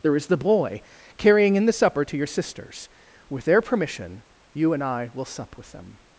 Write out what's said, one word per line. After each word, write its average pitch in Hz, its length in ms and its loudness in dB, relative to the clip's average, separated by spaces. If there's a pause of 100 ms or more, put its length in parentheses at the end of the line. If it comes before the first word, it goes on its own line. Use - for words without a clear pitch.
There 151 140 2
is 147 120 -2
the 180 100 2
boy 135 440 0 (360)
carrying 208 380 6
in 202 100 2
the 226 80 4
supper 170 320 2
to 151 120 -8
your 143 100 -2
sisters; - 640 -8 (400)
with 135 160 -8
their 190 180 4
permission, 117 640 -6 (280)
you 160 200 0
and 139 100 -2
I 120 320 -4
will 131 100 -8
sup - 320 -14
with - 160 -20
them." 98 280 -20 (180)